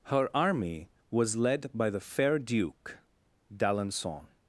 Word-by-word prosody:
Her 135 -1 +2
army 85 - +1 0.2
was 115 -1 +2
led 130 +4 +1
by 115 -1 +1
the 100 -1 -4
"fair 140 +10 +2
duke," 120 -5 -3 0.6
D'Alençon. 100 0 -1
115 Hz, 120 wpm, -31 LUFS, 100-135 Hz, 0.6 s, Her